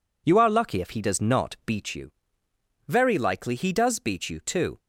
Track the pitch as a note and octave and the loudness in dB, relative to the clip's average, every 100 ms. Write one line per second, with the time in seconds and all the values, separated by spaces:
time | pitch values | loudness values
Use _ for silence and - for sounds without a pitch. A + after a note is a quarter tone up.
0 | _ _ D#3 G3 A3+ G#3+ A3+ F#2+ E2+ A2 | _ _ 4 6 6 2 0 -4 -4 -4
1 | G2+ G2 G#2+ B2+ D#2+ - - G#2+ - - | -2 0 2 2 0 -8 -6 -6 -6 -12
2 | C2+ _ _ _ _ _ _ _ - G#3 | -14 _ _ _ _ _ _ _ -2 2
3 | C4 F3+ G#2+ F#2+ - B2 F#3+ F3 A#3+ A3+ | 2 2 0 -2 -4 -2 0 2 0 0
4 | A#2 F2+ - D#2+ - F#3 A2 - | -4 -4 -6 -8 -4 -2 -2 -4